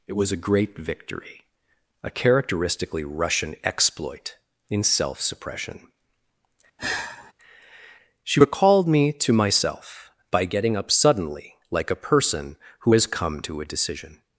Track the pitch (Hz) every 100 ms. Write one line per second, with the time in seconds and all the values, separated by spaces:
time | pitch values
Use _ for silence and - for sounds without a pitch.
0 | - 101 98 95 90 101 104 - 78 78
1 | - - - - _ _ _ _ _ _
2 | 101 - 127 131 - 87 87 - 92 80
3 | 73 76 85 - 78 - 95 - - -
4 | 71 - - - _ _ _ 104 104 -
5 | 73 - - - - - - - - _
6 | _ _ _ _ _ _ _ _ - -
7 | - - - _ - - - - - -
8 | _ _ - - 147 - 196 196 165 151
9 | 147 151 - 113 104 - 80 76 - -
10 | - _ _ 92 92 101 113 104 - -
11 | 147 117 80 76 - _ _ 82 80 92
12 | - 147 - 78 69 73 - _ 117 113
13 | 107 - 85 76 - 76 76 71 - 73
14 | 78 78 _